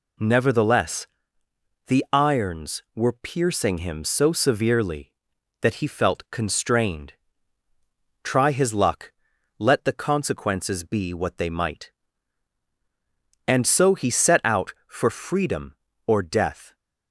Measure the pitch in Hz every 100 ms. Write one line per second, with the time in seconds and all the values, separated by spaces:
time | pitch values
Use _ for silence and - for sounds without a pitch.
0 | _ _ 110 123 131 117 107 120 82 -
1 | - _ _ _ _ _ _ _ - 131
2 | - 139 147 135 95 80 76 - _ -
3 | 120 120 - 170 175 - 110 87 87 78
4 | 76 - 147 170 139 107 110 117 98 76
5 | 69 _ _ _ _ _ - - 151 -
6 | 104 - - - 107 - - 120 110 78
7 | 71 _ _ _ _ _ _ _ _ _
8 | _ _ - 135 143 131 127 107 92 -
9 | - _ _ _ _ _ 107 - - -
10 | - 147 147 - - 95 - 95 85 110
11 | 90 87 87 - 85 85 85 - - _
12 | _ _ _ _ _ _ _ _ _ _
13 | _ _ _ _ - 127 120 - 190 190
14 | 127 - - 170 113 101 92 - _ -
15 | 120 - - 190 170 82 69 _ _ _
16 | - 107 82 110 85 - - _ _ _
17 | _